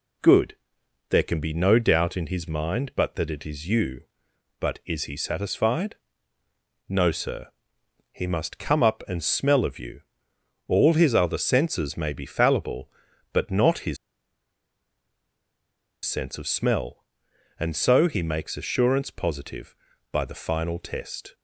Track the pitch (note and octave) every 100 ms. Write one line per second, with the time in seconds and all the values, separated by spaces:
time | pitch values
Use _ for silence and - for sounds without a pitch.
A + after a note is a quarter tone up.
0 | _ _ E3 A#2+ - - _ _ _ _
1 | _ F2 - D#2+ D#2 D#2+ F#2 A#2 A2+ E2
2 | E2+ F#2 D#2+ F#2 D#2+ D#2 D#2+ G2+ C#3 -
3 | D#2+ - D#2+ D2+ D#2 C#2+ D#2+ A#2 D#2+ B1+
4 | _ _ _ _ _ _ D2+ - - D#2
5 | - C#2+ - F2+ G2 - A2+ C3+ G3+ -
6 | _ _ _ _ _ _ _ _ _ F#2+
7 | F2 D#2 - A1+ - _ _ _ _ _
8 | _ - F2+ E2 - - - D#3 A#2 -
9 | - F2 - - C3+ C#3 E2 - A#1+ G#1+
10 | _ _ _ _ _ _ - F#2+ C#3 D#3
11 | D#3+ A2 F2 D#2 - B2+ D#3+ - D2 -
12 | D#2 C#2+ C#2 - B2+ C3 D2 B1+ - _
13 | _ _ _ F2+ - F#2+ B2+ E3+ E2 C#2+
14 | _ _ _ _ _ _ _ _ _ _
15 | _ _ _ _ _ _ _ _ _ _
16 | - - C2 - D2 - B2 G2 B1 -
17 | _ _ _ _ _ _ E2 D#2+ - B2+
18 | E3+ G#2 E2 D#2 - - - - B2 C3+
19 | C#3 - E2+ D2 - B1 A1+ _ _ _
20 | _ D2+ C2 - - D#2+ E2 E2+ - C2+
21 | - - - _